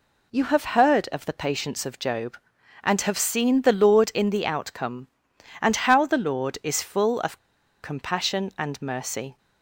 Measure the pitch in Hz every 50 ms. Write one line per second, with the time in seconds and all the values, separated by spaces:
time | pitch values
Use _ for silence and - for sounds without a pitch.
0 | _ _ _ _ _ _ - 254 269 - 285 294 - - - 240 247 294 294 220
1 | - - - 143 - - - - - 143 143 - - 147 127 - - 135 127 _
2 | - 131 120 113 113 120 - - _ _ _ _ _ _ - - - - 202 196
3 | - 208 196 - - - - 233 233 247 254 262 254 247 220 190 208 208 208 220
4 | 220 - - - 208 208 196 208 - - 156 139 - - _ - 135 117 123 123
5 | 131 _ _ _ _ _ _ _ - - - - - 226 220 - - 247 254 269
6 | 302 285 320 269 190 151 135 127 131 135 139 - - 151 143 - - - - 196
7 | 208 220 240 - - - - _ _ _ _ _ _ _ _ _ - - - -
8 | - - 180 180 - - - 190 196 185 - - 151 147 143 - 143 135 127 127
9 | - - - 113 127 139 131 _ _ _ _ _